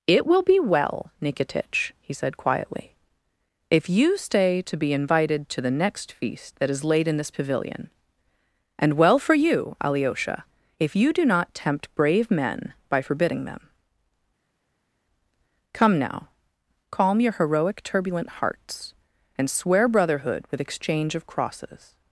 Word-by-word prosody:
"It - - +6
will 360 +3 +5
be 380 +1 +5
well, - - 0
Nikitich," - - -2
he - - -10
said - - -5
quietly, - - -3 0.7
"if 160 +2 +3
you 285 - +4
stay 185 - +1
to 185 0 -7
be 150 -2 -1
invited 150 +1 +1
to - - -5
the 125 - -1
next 185 - -2
feast - - -9
that 135 - 0
is 140 +2 -4
laid 160 +1 +2
in 155 - 0
this 150 -1 -4
pavilion, 140 -2 -5 0.9
and 150 +1 +3
well 165 - +7
for 320 +3 +3
you, 315 +2 +2
Alyosha, 140 -1 -2 0.3
if 160 +1 -1
you 265 +11 +3
do 355 - +2
not 175 -9 +2
tempt 145 -1 -5
brave 180 +10 +2
men 155 -9 -2 0.2
by 140 -1 +2
forbidding 145 +5 -1
them. - - -14 2.0
Come 215 -7 +4
now, 140 - -5 0.6
calm 195 +3 +2
your 235 -1 +3
heroic 165 +1 0
turbulent 190 -3 -3
hearts - - -7 0.4
and 135 0 -1
swear 190 - +3
brotherhood 175 - 0
with 145 0 -6
exchange 155 +2 -3
of 165 -1 -6
crosses." - - -8
165 Hz, 145 wpm, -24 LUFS, 150-210 Hz, 2.0 s, well